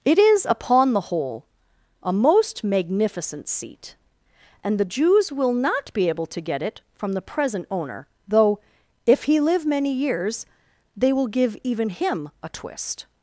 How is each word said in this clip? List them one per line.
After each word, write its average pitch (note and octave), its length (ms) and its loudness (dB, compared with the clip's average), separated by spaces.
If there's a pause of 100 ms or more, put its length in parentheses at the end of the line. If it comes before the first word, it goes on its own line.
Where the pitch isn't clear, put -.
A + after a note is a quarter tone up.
It D4+ 140 4
is, G#4 320 6
upon B3+ 440 2
the G3+ 80 0
whole, C#3 440 -4 (560)
a F3+ 100 -4
most D4 520 2
magnificent F#3+ 840 -2
seat, - 480 -12 (680)
and G#3 160 -2
the G3+ 60 2
Jews E4 500 2
will C4 200 0
not E4 400 -2
be F3+ 160 0
able D#3+ 180 -4
to - 140 -8
get D3+ 220 -6
it G3+ 180 -8 (140)
from G3 180 -6
the F#3+ 80 -4
present G#3+ 480 -4
owner, C#3 380 -6 (200)
though G#3 320 4 (460)
if A#3+ 200 4
he D4+ 160 2
live D#4+ 240 0
many C#4+ 280 0
years A3+ 540 -4 (480)
they C4 180 2
will C4 140 0
give A3+ 360 0
even A3+ 260 -2
him F#3 400 -4 (140)
a D#3+ 60 -10
twist." - 580 -12 (160)